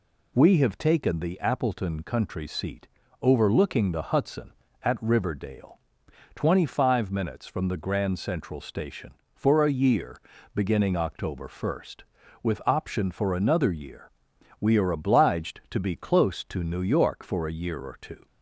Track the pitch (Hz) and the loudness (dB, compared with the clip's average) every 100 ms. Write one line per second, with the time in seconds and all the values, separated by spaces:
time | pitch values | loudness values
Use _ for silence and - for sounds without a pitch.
0 | _ _ _ 120 170 175 127 - 151 165 | _ _ _ 4 6 6 2 2 0 2
1 | 104 85 87 90 107 123 117 - 90 78 | 0 -2 -4 -4 -4 -2 -4 -2 -4 -4
2 | - 120 107 82 78 - - 57 - _ | -4 -2 -2 -6 -8 -6 -8 -10 -20 _
3 | _ _ 127 127 107 120 196 123 98 82 | _ _ 2 4 4 4 2 2 0 -2
4 | - 151 - - - _ _ _ 120 123 | 0 -2 -2 -14 -14 _ _ _ -4 -2
5 | 113 117 90 73 69 64 - - _ _ | 0 0 0 -6 -10 -14 -18 -20 _ _
6 | _ _ - - 151 190 165 - 131 123 | _ _ -20 -2 2 4 2 2 2 2
7 | 101 98 87 65 - 95 92 90 98 98 | 0 -2 -4 -8 -10 -4 -2 -2 -2 -2
8 | 98 92 - 85 - 73 - - 76 - | 0 -2 -4 -6 -6 -12 -10 -10 -10 -12
9 | - - _ _ 135 156 151 131 131 107 | -18 -20 _ _ 2 4 2 2 2 2
10 | 64 60 _ - - - 101 107 98 90 | -2 -16 _ -20 -8 -2 2 2 2 2
11 | 80 - 90 67 67 - 110 67 - - | -2 -4 -6 -6 -12 -6 -6 -6 -12 -20
12 | - _ - - 113 107 - 143 - - | -20 _ -20 -4 -2 0 0 -2 -2 -2
13 | 95 - 98 90 104 165 120 80 71 60 | -2 0 -2 2 2 4 2 0 -8 -16
14 | - _ _ _ _ - 107 110 92 80 | -20 _ _ _ _ -2 2 4 2 0
15 | 87 123 151 85 80 - _ 113 95 85 | 2 4 4 0 -6 -14 _ -4 -2 -4
16 | - 180 110 - - 92 85 87 92 147 | 0 2 2 -2 -8 -6 -4 -2 0 2
17 | 92 65 - 92 80 82 87 76 65 - | 0 -2 -6 -4 -4 -4 -6 -6 -10 -14
18 | - - _ _ | -16 -18 _ _